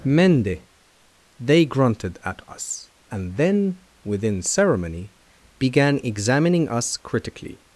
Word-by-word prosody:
"Mende," 135 Hz, -, +4 dB, 0.8 s
they 150 Hz, +7 st, +5 dB
grunted 115 Hz, -, -1 dB
at -, -, -8 dB
us -, -, -8 dB, 0.2 s
and 90 Hz, -1 st, -8 dB
then, 190 Hz, -, +1 dB, 0.3 s
within 100 Hz, -2 st, -3 dB
ceremony, 95 Hz, -, 0 dB, 0.5 s
began 140 Hz, +2 st, +3 dB
examining 140 Hz, +9 st, +2 dB
us 120 Hz, 0 st, -1 dB
critically. -, -, -8 dB
130 Hz, 100 wpm, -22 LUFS, 100-160 Hz, 0.8 s, they